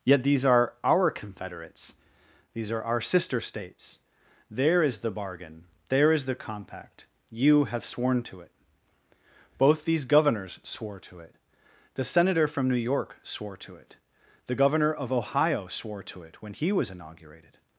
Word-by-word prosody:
Yet 135 -1 +5
these 140 -1 +2
are 120 -2 +5
our - - +5
confederates; 90 -4 -11 0.6
these 115 -1 -5
are 115 -1 -2
our 115 0 -1
sister 140 -5 +1
States! 100 -5 -9 0.5
There 155 +10 +3
is 130 -9 +1
the 115 -2 -3
bargain; 90 -5 -10 0.3
there 145 +4 +5
is 155 -3 +2
the 130 -1 -3
compact. 105 -4 -12 0.3
You 145 +5 +5
have 120 -1 -5
sworn 125 0 -1
to 95 -6 -13
it. 85 - -20 1.1
Both 150 +3 +4
these 165 -4 0
governors 125 - +3
swore 105 -4 -9
to 90 0 -18
it. 80 - -19 0.6
The 130 - -2
senator 170 -3 +3
from 140 -3 -1
New 125 - +2
York 120 +4 -2
swore 100 -3 -8
to - - -14
it. - - -23 0.5
The 125 - -3
governor 150 +4 +3
of 135 -4 -6
Ohio 125 -3 0
swore 105 -2 -7
to 90 - -11
it 80 +4 -19
when 105 -1 -10
he 160 - -2
was 185 - 0
inaugurated. 80 -2 -17
120 Hz, 160 wpm, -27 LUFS, 100-140 Hz, 1.1 s, Yet